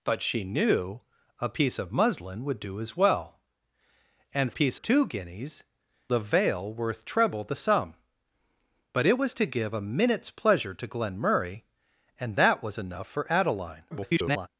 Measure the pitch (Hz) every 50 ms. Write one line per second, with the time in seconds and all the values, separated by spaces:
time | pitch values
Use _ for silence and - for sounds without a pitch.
0 | _ - 113 110 - - - 113 98 92 101 147 214 240 156 101 90 92 104 123
1 | _ _ _ _ _ _ _ _ 123 113 - - 147 127 - - 98 87 101 147
2 | 208 240 - - 87 92 92 107 131 143 135 - 110 101 95 104 113 110 - 170
3 | 190 202 147 87 80 82 _ _ _ _ _ _ _ _ _ _ _ _ _ _
4 | _ _ _ _ _ _ - 143 135 120 - - 151 131 - - - - 240 294
5 | 277 190 - 101 90 85 87 101 123 156 - - - _ _ _ _ _ _ _
6 | _ _ 123 117 107 107 - 180 208 170 107 90 95 107 110 117 117 113 110 -
7 | _ - - 226 226 196 135 107 101 - 139 - - 220 208 170 98 82 - _
8 | _ _ _ _ _ _ _ _ _ _ _ _ _ _ _ _ _ _ - 123
9 | 123 170 247 240 269 254 - - 226 147 - 120 110 107 107 107 101 101 113 160
10 | 226 247 233 - - - _ - - 220 202 147 - 101 92 - - 95 - 120
11 | 113 101 92 98 120 196 226 143 92 87 95 117 _ _ _ _ _ _ _ _
12 | _ _ _ - 123 117 101 135 135 139 - - - 107 - - 101 92 90 87
13 | 98 - - 147 143 - 160 180 196 165 113 98 87 82 80 80 - _ 165 107
14 | 98 - 170 165 180 131 143 104 87 - _